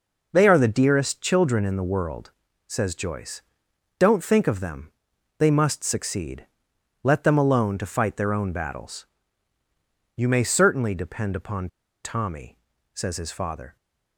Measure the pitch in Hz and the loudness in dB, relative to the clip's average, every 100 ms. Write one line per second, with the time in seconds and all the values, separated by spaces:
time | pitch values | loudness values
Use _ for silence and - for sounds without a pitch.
0 | _ _ _ 170 208 170 120 117 135 139 | _ _ _ 4 6 6 4 4 4 2
1 | 135 - - 185 170 113 101 95 90 98 | 0 -6 0 2 2 2 0 -2 -2 -2
2 | 82 62 - _ _ _ _ - 98 85 | -4 -8 -14 _ _ _ _ -6 -4 -4
3 | 92 67 57 - _ _ _ _ _ _ | -8 -8 -12 -18 _ _ _ _ _ _
4 | 185 214 - 220 165 98 92 71 76 _ | 4 4 2 2 2 -2 -6 -8 -16 _
5 | _ _ _ _ 156 147 151 - - - | _ _ _ _ 2 4 2 -2 -6 -6
6 | - 104 76 65 - _ _ _ _ _ | -6 -8 -8 -12 -16 _ _ _ _ _
7 | 127 147 160 151 139 127 104 98 101 - | 0 2 2 4 4 2 0 -4 -6 -2
8 | 107 - 104 104 98 85 76 67 57 - | -2 -2 -2 -2 -2 -4 -8 -10 -14 -18
9 | _ _ _ _ _ _ _ _ _ _ | _ _ _ _ _ _ _ _ _ _
10 | _ - 123 127 113 - 190 135 113 90 | _ -4 0 2 0 4 4 2 -4 -4
11 | 90 - 104 92 - 101 92 _ _ _ | -8 -6 -6 -6 -6 -6 -6 _ _ _
12 | - 117 104 76 60 _ _ _ _ - | -10 -6 -6 -8 -16 _ _ _ _ -8
13 | 98 87 82 - 90 76 64 _ _ _ | -6 -6 -10 -6 -8 -8 -14 _ _ _
14 | _ | _